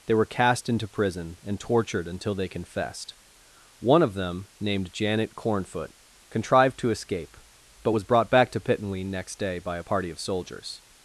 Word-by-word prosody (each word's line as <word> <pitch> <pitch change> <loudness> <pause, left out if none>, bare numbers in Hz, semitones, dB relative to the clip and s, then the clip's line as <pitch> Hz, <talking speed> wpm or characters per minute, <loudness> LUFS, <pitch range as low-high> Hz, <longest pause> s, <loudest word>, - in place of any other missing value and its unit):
They - - +2
were 110 0 +5
cast 125 +2 +3
into 110 -2 0
prison, 90 -4 -3
and 100 -1 -6
tortured 115 -7 0
until 100 +4 -4
they 95 -1 -3
confessed. 85 -1 -7 0.7
One 145 +9 +7
of 120 -11 +3
them, 95 0 -5
named 100 -3 -2
Janet 110 0 0
Cornfoot, 100 -5 -3 0.4
contrived 130 +4 +5
to 125 - 0
escape, 110 - -4 0.5
but - - +3
was 110 -2 +1
brought 115 0 +4
back 125 -2 +7
to - - -3
Pittenween 95 -2 -2
next 95 -1 -7
day 95 -4 -3
by 85 0 -6
a 85 - -9
party 90 -1 -2
of 80 - -11
soldiers. 95 -3 -6
100 Hz, 175 wpm, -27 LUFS, 95-110 Hz, 0.7 s, One